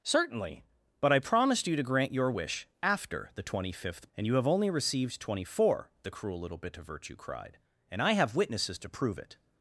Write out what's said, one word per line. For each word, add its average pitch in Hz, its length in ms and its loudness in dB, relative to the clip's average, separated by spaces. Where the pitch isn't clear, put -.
"Certainly; 262 600 0
but 143 140 6
I 139 60 6
promised 233 480 4
you 170 80 2
to 143 80 0
grant 131 300 2
your 127 180 2
wish - 380 -4
after 180 520 -2
the 101 80 -6
twenty 95 300 -4
fifth - 440 -8
and 107 100 -4
you 117 80 2
have 127 140 2
only 196 220 2
received 131 500 -2
twenty 98 240 -4
four," - 460 2
the 98 80 -8
cruel 95 300 -6
little 87 180 -6
bit 87 200 -8
of 85 80 -14
virtue 78 300 -12
cried, 57 420 -10
"and 98 120 -4
I 196 100 2
have 143 240 2
witnesses 110 440 0
to - 80 -12
prove 107 300 -2
it." - 200 -16